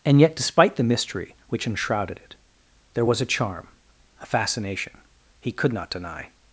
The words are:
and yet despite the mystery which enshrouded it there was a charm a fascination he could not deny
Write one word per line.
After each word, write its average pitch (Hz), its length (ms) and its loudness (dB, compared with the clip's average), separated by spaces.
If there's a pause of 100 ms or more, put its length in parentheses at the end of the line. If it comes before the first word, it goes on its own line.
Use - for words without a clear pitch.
and 143 160 6
yet 156 160 6
despite - 400 2
the 131 80 0
mystery 117 520 -2 (140)
which - 180 -4
enshrouded 101 520 -4
it - 160 -20 (580)
there 117 120 2
was 117 180 2
a 131 40 0
charm 98 440 -4 (520)
a - 40 -16
fascination 101 680 -4 (480)
he 120 120 -6
could 131 200 0
not 92 180 -8
deny 82 400 -12 (220)